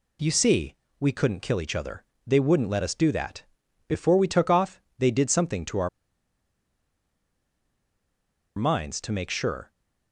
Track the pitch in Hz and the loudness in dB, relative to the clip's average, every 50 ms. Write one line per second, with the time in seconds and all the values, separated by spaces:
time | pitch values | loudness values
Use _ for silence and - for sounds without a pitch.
0 | _ _ _ _ 151 160 - - - 240 175 95 73 76 _ _ _ _ _ _ | _ _ _ _ -2 0 0 2 4 4 4 2 0 -6 _ _ _ _ _ _
1 | 139 143 131 - - 123 101 90 - - 120 92 82 80 - 85 71 64 53 - | -2 -2 0 2 0 0 -2 -4 -4 -2 -2 -2 -2 -4 -6 -6 -6 -6 -12 -12
2 | _ _ _ _ _ 117 135 139 135 139 175 156 120 95 101 101 87 87 - - | _ _ _ _ _ 2 2 4 4 4 2 2 2 0 0 -2 -2 -4 -2 0
3 | 165 156 110 82 69 - - - _ _ _ _ _ _ _ _ _ _ 156 - | 0 0 2 -2 -6 -6 -10 -18 _ _ _ _ _ _ _ _ _ _ -6 0
4 | - 165 175 190 190 - - 180 165 - 175 175 190 - - _ _ _ _ - | 2 2 4 4 2 2 2 0 2 4 2 2 2 -2 -8 _ _ _ _ 0
5 | 127 127 113 127 143 - - 180 175 - - 90 82 - - 98 90 90 _ _ | 0 2 2 2 0 2 2 0 0 0 -4 -6 -6 -4 -2 -2 -2 -2 _ _
6 | _ _ _ _ _ _ _ _ _ _ _ _ _ _ _ _ _ _ _ _ | _ _ _ _ _ _ _ _ _ _ _ _ _ _ _ _ _ _ _ _
7 | _ _ _ _ _ _ _ _ _ _ _ _ _ _ _ _ _ _ _ _ | _ _ _ _ _ _ _ _ _ _ _ _ _ _ _ _ _ _ _ _
8 | _ _ _ _ _ _ _ _ _ _ _ 101 113 151 165 101 78 73 - - | _ _ _ _ _ _ _ _ _ _ _ -2 -2 0 0 -2 -4 -6 -10 -10
9 | - - 107 98 90 - - - - 117 73 64 - _ _ _ _ _ _ _ | -6 -6 -4 -4 -4 -6 -6 -4 -4 -4 -4 -6 -12 _ _ _ _ _ _ _
10 | _ _ | _ _